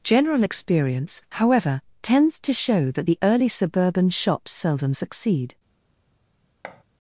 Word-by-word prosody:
General 270 Hz, +2 st, +2 dB
experience, 150 Hz, -7 st, 0 dB
however, 220 Hz, -, 0 dB, 0.2 s
tends 285 Hz, +7 st, +2 dB
to 275 Hz, -, -2 dB
show 195 Hz, -, +1 dB
that 150 Hz, -, -7 dB
the 170 Hz, -1 st, 0 dB
early 240 Hz, +5 st, +2 dB
suburban 185 Hz, -2 st, 0 dB
shops 175 Hz, -, -1 dB
seldom 140 Hz, -5 st, +1 dB
succeed. 135 Hz, -, -1 dB
185 Hz, 110 wpm, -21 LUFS, 150-240 Hz, 0.2 s, General